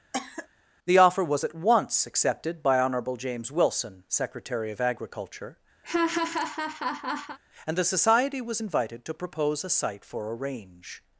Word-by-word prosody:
The 185 +1 +7
offer 185 +1 +8
was 145 -4 0
at - - -3
once 220 +8 +3
accepted 165 -1 0
by 135 -2 +4
Honorable 130 -1 -1
James 120 -1 -5
Wilson, 105 - 0
Secretary 110 +2 -3
of 105 - -11
Agriculture, 125 0 -5 2.1
and 160 +2 -4
the 180 - +2
Society 230 +9 +4
was 230 -2 -4
invited 120 - -3
to 160 - -6
propose 150 -3 -3
a 185 - -7
site 100 -10 0
for 105 0 -7
a - - -4
range. 115 -9 -9
145 Hz, 135 wpm, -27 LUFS, 120-180 Hz, 2.1 s, offer